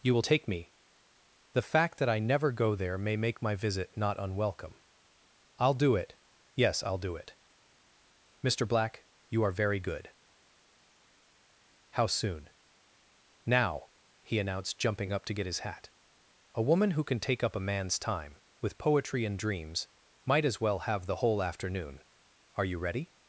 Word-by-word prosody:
"You 125 -1 +5
will 115 - +4
take 155 +5 +4
me" 85 -5 -5 0.8
"The - - +4
fact 165 +1 +3
that 135 -4 +3
I 110 -1 +3
never 140 +6 +3
go 110 -3 +2
there 95 -1 -3
may 105 +2 0
make 115 +2 -1
my 105 -2 0
visit 95 -2 -3
not 105 -2 -1
unwelcome. 100 +1 -4 0.8
I'll 130 +3 +5
do 135 -2 +5
it; - - -4 0.4
yes, - - +3
I'll 95 0 -1
do 90 -2 -5
it." - - -14 1.1
"Mister 125 -1 +2
Black, 110 0 0 0.2
you 115 0 +2
are 100 -3 +3
very 100 +1 +1
good. 90 - -7 1.8
How - - +3
soon" 85 -9 -1 1.0
"Now," 125 0 +3 0.3
he 110 - -1
announced, 95 -1 -2
jumping 100 -4 0
up 100 - -2
to 105 - -3
get 100 -2 -3
his 90 - -2
hat. - - -9 0.6
"A - - -2
woman 175 - +5
who 155 -3 +1
can 130 -6 -1
take 125 -2 0
up 115 -2 +1
a 95 -1 -3
man's 95 -2 +1
time, 80 -10 -5 0.2
with - - -3
poetry 140 -5 +2
and 100 -2 -3
dreams, 85 -6 -3 0.4
might 145 +3 +5
as 115 -8 +1
well 105 -3 +2
have 100 -4 -2
the - - -1
whole 110 -5 +2
afternoon. 90 -5 -4 0.5
Are 100 - +1
you 90 -1 -3
ready? 120 - -4
105 Hz, 165 wpm, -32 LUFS, 95-125 Hz, 1.8 s, You